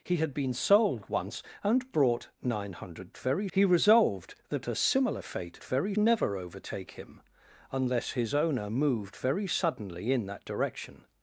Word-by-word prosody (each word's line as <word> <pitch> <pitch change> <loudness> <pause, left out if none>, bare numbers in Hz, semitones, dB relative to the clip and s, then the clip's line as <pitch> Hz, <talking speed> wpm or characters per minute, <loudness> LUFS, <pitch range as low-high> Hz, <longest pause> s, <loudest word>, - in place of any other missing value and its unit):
He 180 - 0
had 160 -3 -1
been 135 -3 -1
sold 200 - +3
once - - -3 0.2
and 255 +5 +1
brought 125 -5 +2
nine 105 -5 -3
hundred 90 +1 -11
very; 160 +11 -1
he 195 +1 +4
resolved 180 - +4
that - - -4
a - - -2
similar - - +2
fate 85 -1 -8
very 155 +11 -1
never 210 - +3
overtake 90 -2 -8
him, - - -13 0.5
unless 130 -2 -1
his 120 -2 -1
owner 145 -9 0
moved 115 -6 0
very 190 +11 -1
suddenly 110 - -1
in 120 -6 0
that 100 +1 -9
direction. - - -4
130 Hz, 155 wpm, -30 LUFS, -, 0.5 s, he